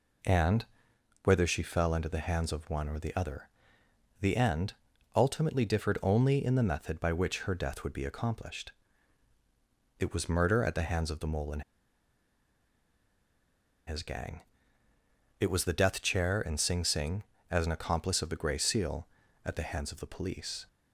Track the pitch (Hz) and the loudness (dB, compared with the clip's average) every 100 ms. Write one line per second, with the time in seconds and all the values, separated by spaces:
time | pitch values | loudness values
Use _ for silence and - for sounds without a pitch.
0 | _ _ - 90 82 110 - _ _ _ | _ _ 4 4 6 2 0 _ _ _
1 | _ _ - 92 87 - 80 - 85 82 | _ _ 4 4 4 0 -2 0 2 2
2 | 80 80 85 85 82 78 - 76 73 76 | -2 -4 -2 -2 -2 -4 -4 -4 -4 -4
3 | 78 92 73 71 - _ _ _ _ _ | -4 -4 -4 -6 -14 _ _ _ _ _
4 | _ _ 95 110 123 76 98 - _ _ | _ _ 0 2 2 2 -2 -6 _ _
5 | _ - 127 - 156 135 107 107 - 101 | _ 4 4 2 0 0 2 0 0 0
6 | 95 107 131 139 123 131 107 76 - 80 | 4 4 4 4 2 4 2 0 -4 -2
7 | 85 82 90 - - 90 69 - 76 69 | 0 2 0 -2 -4 -2 -4 -4 -6 -4
8 | 69 - 117 110 - - - _ _ _ | -6 -2 -4 -4 -8 -12 -14 _ _ _
9 | _ _ _ _ _ _ _ _ _ _ | _ _ _ _ _ _ _ _ _ _
10 | 90 85 - 85 87 113 107 - 82 85 | -2 -2 0 2 4 4 2 0 -2 0
11 | 78 76 80 78 73 76 - _ _ _ | -2 -2 -4 -4 -4 -6 -8 _ _ _
12 | _ _ _ _ _ _ _ _ _ _ | _ _ _ _ _ _ _ _ _ _
13 | _ _ _ _ _ _ _ _ - 76 | _ _ _ _ _ _ _ _ -10 -8
14 | - 69 - - - _ _ _ _ _ | -6 -6 -8 -10 -16 _ _ _ _ _
15 | _ _ _ _ 98 90 - 82 95 - | _ _ _ _ 0 2 0 4 2 2
16 | - 95 87 104 - 78 - 87 85 78 | -2 2 2 0 -2 -2 0 0 0 0
17 | 73 95 - _ _ 87 82 82 - 82 | -2 -4 -8 _ _ 0 0 -2 -2 0
18 | 92 - 80 80 78 71 - 113 82 73 | 0 -2 -2 -4 -2 0 0 0 -2 -4
19 | - _ _ _ 82 82 78 76 73 76 | -10 _ _ _ -8 -6 -6 -6 -6 -10
20 | - - 92 - - - - _ _ | -12 -6 -6 -6 -8 -10 -14 _ _